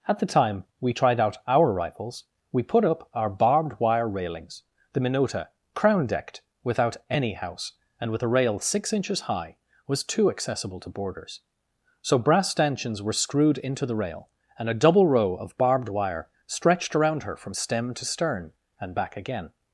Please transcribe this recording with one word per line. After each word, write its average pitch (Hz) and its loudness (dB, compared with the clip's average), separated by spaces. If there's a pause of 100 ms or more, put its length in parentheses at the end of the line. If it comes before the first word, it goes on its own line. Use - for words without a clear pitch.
At 202 0
the - 0
time 110 0 (140)
we 123 -2
tried 123 2
out 107 0 (100)
our 139 4
rifles 92 -6 (280)
we 123 0
put 220 2
up 165 -2
our 110 -2
barbed 127 2
wire 117 2
railings. 85 -8 (300)
The 135 -2
Minota, 127 -2 (260)
crown 202 2
decked, - -6 (220)
without 117 0 (120)
any 123 -2
house, - -10 (260)
and 113 -4
with 110 -4
a 120 -2
rail 117 2
six - -4
inches 196 -4
high, 87 -6 (300)
was 139 -4
too 208 2
accessible 101 -8
to - -14
boarders. 92 -10 (600)
So - 4
brass 160 4
stanchions 123 -2
were 107 -2
screwed 147 2
into 135 -4
the 120 -4
rail 90 -6 (280)
and 113 -4
a 113 0
double 180 8
row 107 4
of - -12
barbed 127 2
wire 98 -4 (180)
stretched - 0
around 156 0
her - -8
from - -12
stem 120 -4
to - -10
stern 101 -4 (260)
and 92 -8
back 95 -4
again. 104 -8 (220)